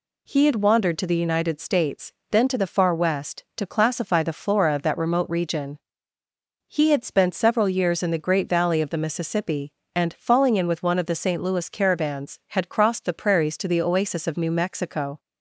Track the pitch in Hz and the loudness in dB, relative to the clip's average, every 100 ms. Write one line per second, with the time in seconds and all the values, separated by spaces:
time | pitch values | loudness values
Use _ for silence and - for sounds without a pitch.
0 | _ _ _ 277 294 226 202 226 190 165 | _ _ _ 2 2 4 4 4 2 -2
1 | 170 170 170 165 165 156 - 185 151 - | -2 0 0 0 -2 -4 -2 0 0 -4
2 | - _ _ 208 262 240 190 - 185 165 | -16 _ _ 0 2 0 -2 2 2 2
3 | 170 147 143 - _ - 190 - 226 - | 0 -2 -8 -16 _ -10 -6 0 0 0
4 | 220 170 156 151 - 208 165 147 156 160 | 0 0 0 -4 -2 2 2 2 -2 0
5 | 165 175 175 170 175 156 139 151 _ _ | 0 0 0 -2 -2 -4 -6 -12 _ _
6 | _ _ _ _ _ _ _ - 311 285 | _ _ _ _ _ _ _ 0 4 2
7 | - - 180 - 226 233 196 185 175 170 | 2 2 2 2 2 2 0 2 0 0
8 | 170 165 180 190 185 175 175 160 151 156 | -2 -2 0 0 2 0 2 0 0 -2
9 | 156 - 170 208 - 147 143 _ _ 175 | -4 -4 -4 -4 -2 -6 -6 _ _ -2
10 | 170 - - 247 269 208 175 165 175 180 | -2 -4 0 2 4 2 0 0 0 0
11 | 170 165 196 170 180 185 165 - 190 170 | 0 -2 -2 -2 -2 -4 -6 -2 0 0
12 | 151 143 139 - _ 196 175 - 214 233 | -2 -4 -10 -16 _ -6 -4 0 0 0
13 | - - 214 190 156 - 180 170 - 185 | -6 -4 0 2 2 -2 -2 0 2 0
14 | 202 165 - 151 165 170 180 - 170 160 | -2 -4 -4 -2 -2 0 -2 -4 -6 -4
15 | 139 151 _ _ | -6 -8 _ _